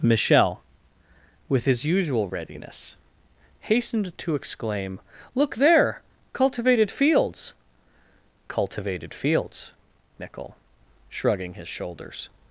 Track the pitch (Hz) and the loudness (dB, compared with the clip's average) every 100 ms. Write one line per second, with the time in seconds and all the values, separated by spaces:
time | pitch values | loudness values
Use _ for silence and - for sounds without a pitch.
0 | 117 113 - 143 95 90 _ _ _ _ | 4 2 6 6 6 0 _ _ _ _
1 | _ _ _ _ _ 131 135 123 143 185 | _ _ _ _ _ 0 2 0 2 0
2 | 165 123 98 90 82 87 - - - - | 2 0 0 -4 -8 -10 -8 -4 -4 -6
3 | _ _ _ _ _ _ - 240 - 226 | _ _ _ _ _ _ 0 0 0 -4
4 | 185 - - 147 - - 113 104 95 95 | -4 -6 -4 -2 -2 -4 -4 -2 -4 -8
5 | _ - - 247 285 220 285 330 123 - | _ -20 -8 -2 -2 2 4 6 4 -2
6 | _ _ _ - 262 262 233 240 214 - | _ _ _ 0 0 2 2 4 2 2
7 | 285 311 104 - - - _ _ _ _ | 2 4 0 -4 -10 -14 _ _ _ _
8 | _ _ _ _ - - 98 - 98 90 | _ _ _ _ -6 -2 -2 -2 -4 -6
9 | - - 143 156 87 - - _ _ _ | -8 -4 0 0 0 -6 -8 _ _ _
10 | _ - 90 - 62 - _ _ _ _ | _ -12 -10 -10 -12 -14 _ _ _ _
11 | - - 127 98 90 90 87 - 90 87 | -14 -2 0 0 -4 -8 -10 -8 -8 -8
12 | 85 - - _ _ | -12 -12 -14 _ _